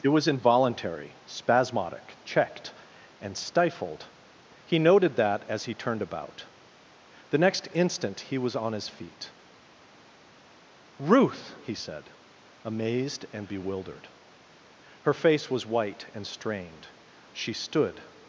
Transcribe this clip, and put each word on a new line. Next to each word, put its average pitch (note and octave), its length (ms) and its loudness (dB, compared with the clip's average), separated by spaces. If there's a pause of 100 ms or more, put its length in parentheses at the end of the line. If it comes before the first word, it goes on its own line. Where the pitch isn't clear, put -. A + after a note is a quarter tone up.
It C3+ 60 4
was D3 180 4
involuntary, A#2 960 2
spasmodic, A2+ 960 0
checked, - 500 -2 (460)
and G2+ 180 -10
stifled, G2+ 720 -2 (580)
he E3 140 2
noted E3+ 380 6
that G#2+ 320 2
as A2 160 -4
he A#2 80 -6
turned A2+ 280 -4
about. E2 440 -8 (840)
The F3 80 0
next F3+ 360 2
instant E3 480 0
he - 160 -6
was B2 180 -2
on A2+ 160 -2
his G#2+ 160 -6
feet. - 440 -14 (1700)
"Ruth!" E3 640 4
he A2 140 -6
said, - 360 -12 (520)
amazed A2+ 680 -4
and G#2 140 -10
bewildered. F#2+ 600 -8 (920)
Her D3 120 2
face D3+ 380 2
was B2 140 -2
white A2 480 -2
and G2+ 120 -10
strained. F2+ 640 -8 (460)
She - 180 -8
stood - 500 -2 (260)